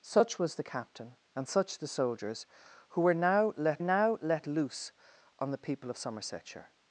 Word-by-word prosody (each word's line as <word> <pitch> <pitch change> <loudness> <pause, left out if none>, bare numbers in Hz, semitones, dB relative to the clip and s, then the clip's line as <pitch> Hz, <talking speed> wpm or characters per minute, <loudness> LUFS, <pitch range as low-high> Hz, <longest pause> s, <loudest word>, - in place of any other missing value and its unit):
Such 230 0 +4
was 170 -3 0
the 150 - -4
captain 120 -2 -9 0.2
and 135 0 -5
such 190 +6 +1
the 150 - -7
soldiers 120 -6 -3 0.4
who 170 - 0
were 175 +1 +7
now 195 +5 +4
let 155 +2 +1
now 205 +5 +4
let 160 -1 0
loose 145 -2 -2 0.5
on 135 +1 -2
the 135 - -3
people 135 -4 -6
of 125 - -7
Somersetshire. 110 -5 -8
155 Hz, 175 wpm, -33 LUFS, 130-180 Hz, 0.5 s, were